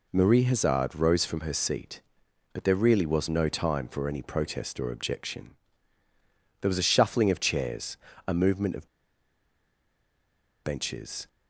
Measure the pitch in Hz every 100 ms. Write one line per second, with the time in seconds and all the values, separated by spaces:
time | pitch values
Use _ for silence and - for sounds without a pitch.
0 | _ 92 92 123 127 123 78 67 65 76
1 | 80 85 - 80 80 71 - 65 - -
2 | _ _ _ _ _ - 95 95 117 110
3 | 80 78 78 82 80 - 82 73 60 -
4 | 71 71 - 78 78 - - - 62 60
5 | - 64 - - 50 _ _ _ _ _
6 | _ _ _ _ _ _ 104 90 - -
7 | 113 123 104 87 - 76 62 55 - -
8 | - - - 85 95 98 101 - - _
9 | _ _ _ _ _ _ _ _ _ _
10 | _ _ _ _ _ _ - 71 - 58
11 | 55 - - _